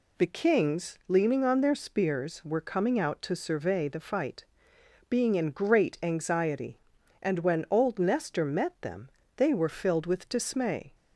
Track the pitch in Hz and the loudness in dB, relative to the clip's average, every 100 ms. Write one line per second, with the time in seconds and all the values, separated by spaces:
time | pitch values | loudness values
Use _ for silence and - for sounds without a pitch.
0 | _ _ 175 - 330 294 151 160 - - | _ _ -4 0 2 2 2 -2 -8 -16
1 | - 185 214 269 254 262 285 294 - - | 2 4 4 2 2 2 2 0 -2 0
2 | 170 139 147 - 147 160 - 190 220 240 | 0 0 -6 -10 -4 -4 -2 -2 0 2
3 | 151 - - 175 - 156 160 190 147 156 | 0 -4 -6 -6 -2 -2 0 0 -2 -6
4 | - 202 131 - _ _ _ _ - _ | -6 -4 -4 -8 _ _ _ _ -20 _
5 | _ 247 240 190 160 - 202 226 175 - | _ 0 2 2 0 -2 4 4 4 0
6 | 170 165 - 165 160 139 117 117 _ _ | -4 -2 -2 0 0 -2 -8 -12 _ _
7 | _ _ - 180 175 165 - 208 262 208 | _ _ -4 0 2 0 2 2 2 2
8 | 180 285 - - 147 151 339 _ 110 90 | 0 0 -2 -2 -2 0 -2 _ -10 -10
9 | 127 _ _ - 285 226 160 - 190 165 | -16 _ _ 0 0 2 -2 0 0 0
10 | 170 180 - 247 - 262 240 131 - _ | 0 -4 -2 -4 -4 -2 -2 -4 -8 _
11 | _ | _